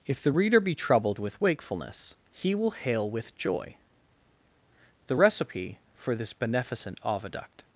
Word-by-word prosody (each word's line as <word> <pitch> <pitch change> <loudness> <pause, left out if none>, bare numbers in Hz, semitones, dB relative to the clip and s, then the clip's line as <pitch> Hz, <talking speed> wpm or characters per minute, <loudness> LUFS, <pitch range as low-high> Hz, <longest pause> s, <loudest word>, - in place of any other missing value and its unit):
If 140 -2 -3
the 145 - +3
reader 215 +9 +6
be 185 -3 0
troubled 105 -7 +2
with 105 - -7
wakefulness, 175 -7 -2 0.2
he 190 +2 -1
will 225 +1 0
hail 110 -5 -1
with 115 +1 -7
joy - - -3 1.3
the 130 - 0
recipe 185 - +3 0.2
for 125 -3 -3
this 110 -3 0
beneficent 125 0 -3
oviduct. - - -6
125 Hz, 140 wpm, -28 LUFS, -, 1.3 s, reader